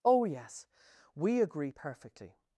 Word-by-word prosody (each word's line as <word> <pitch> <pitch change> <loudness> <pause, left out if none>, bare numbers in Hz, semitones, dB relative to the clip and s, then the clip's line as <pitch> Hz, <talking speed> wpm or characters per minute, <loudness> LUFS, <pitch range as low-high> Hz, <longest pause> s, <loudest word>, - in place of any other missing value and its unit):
"Oh, 245 0 +8
yes. 125 - -8 0.5
We 205 +11 +3
agree 150 -9 0
perfectly." 135 -1 -13
155 Hz, 115 wpm, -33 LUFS, 140-230 Hz, 0.5 s, Oh